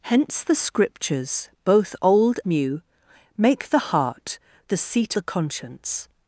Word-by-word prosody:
Hence 255 +5 +1
the 330 - +2
Scriptures, 150 - -1
both 195 0 +3
Old 210 +6 +4
New, 150 -3 -1 0.6
make 245 +5 +2
the 300 - +1
heart 465 0 -2 0.3
the 195 - -1
seat 225 +5 +1
the 210 - -2
conscience. 150 - -4
205 Hz, 125 wpm, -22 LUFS, 160-240 Hz, 0.6 s, Old